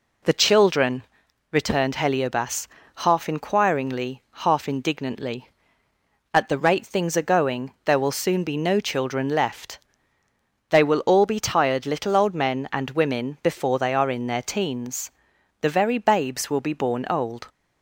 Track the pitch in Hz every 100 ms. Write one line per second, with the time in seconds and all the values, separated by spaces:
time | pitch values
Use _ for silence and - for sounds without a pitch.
0 | _ _ - - - 208 196 147 127 127
1 | - _ _ _ _ 156 - 143 135 135
2 | 151 131 127 120 120 - - - - -
3 | 175 165 - 156 - 208 202 147 131 123
4 | 127 131 _ - 180 151 - 139 143 147
5 | 135 - 131 120 _ _ _ _ _ _
6 | _ _ _ 160 - 139 160 190 - 196
7 | 170 165 156 185 139 123 135 _ - 143
8 | 139 - - 185 160 147 165 202 - 139
9 | 131 135 135 151 123 - - - _ _
10 | _ _ _ _ _ _ _ 156 147 151
11 | - 190 202 214 - 170 139 131 139 147
12 | 202 196 208 175 135 131 139 139 131 143
13 | 151 123 127 147 170 - 135 127 131 135
14 | 135 123 123 120 - 208 180 123 120 -
15 | - _ _ _ _ _ 156 170 214 240
16 | 214 208 131 127 - 143 147 151 127 120
17 | - 170 117 117 - _ _ _